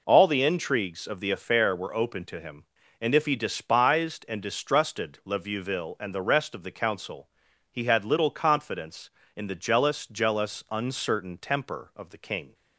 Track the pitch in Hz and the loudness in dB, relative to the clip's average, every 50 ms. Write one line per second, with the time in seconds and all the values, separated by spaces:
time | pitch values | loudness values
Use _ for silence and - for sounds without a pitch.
0 | _ - 117 151 190 170 151 127 135 147 180 175 - - 139 120 101 90 82 - | _ 8 8 8 8 8 6 2 2 2 0 0 0 0 0 0 0 -2 -6 -10
1 | - - 107 90 101 98 98 92 - - 117 117 113 101 92 87 92 - - 113 | -10 -10 -8 -4 -2 -2 -2 -2 0 2 4 4 4 4 2 0 -4 -4 0 -2
2 | 117 117 - 98 87 - 98 85 80 80 76 73 - _ _ _ _ _ _ _ | -2 -2 -2 -10 -10 -8 -10 -10 -10 -12 -14 -14 -20 _ _ _ _ _ _ _
3 | 113 117 135 151 147 151 139 110 113 101 - - - - 113 120 123 131 151 165 | -2 4 4 4 4 2 -2 -2 -2 -4 -4 -6 0 2 4 6 6 6 4 2
4 | 165 160 - - - - 113 107 95 101 - - - - 139 147 156 - - - | 0 -2 -8 -12 -8 -8 -6 -6 -6 -6 -8 -8 -2 2 2 2 2 2 -4 -8
5 | 87 78 71 - _ 95 101 98 87 101 104 101 90 98 95 90 82 80 87 _ | -8 -8 -10 -18 _ -4 -4 -4 -2 -4 -6 -4 -2 -2 -4 -4 -4 -6 -8 _
6 | 107 101 90 98 92 110 135 151 - - - 101 85 92 - - 117 113 107 95 | -10 -6 -4 -2 2 2 2 2 2 -2 -12 -10 -10 -10 -4 -2 -2 -2 0 -2
7 | - - 82 69 69 _ _ _ _ _ _ _ _ _ _ 123 117 120 117 110 | -8 -12 -12 -14 -16 _ _ _ _ _ _ _ _ _ _ -4 2 4 2 2
8 | 98 110 143 180 165 147 - - - 156 151 143 - - 101 85 80 80 - - | 4 0 0 2 2 0 -2 0 2 2 2 2 0 -6 -8 -8 -8 -10 -12 -18
9 | - - _ _ _ _ _ 101 104 95 95 82 - - 113 120 139 147 147 - | -18 -20 _ _ _ _ _ -10 -8 -6 -8 -6 0 2 2 4 4 2 0 -2
10 | - _ 107 104 110 110 107 107 104 104 - - - _ 110 110 117 127 131 - | -10 _ -4 0 0 2 2 0 -2 -2 -4 -14 -10 _ -6 -4 -4 -4 -4 -4
11 | - - 113 107 90 92 87 - - - 139 143 131 - 82 65 58 - _ - | -2 -2 -2 -2 -2 -8 -12 -12 -4 -4 -4 -4 -2 -6 -8 -10 -10 -14 _ -16
12 | 95 82 - - - - 107 90 73 67 _ _ _ _ _ | -16 -16 -16 -20 -8 -6 -6 -6 -6 -12 _ _ _ _ _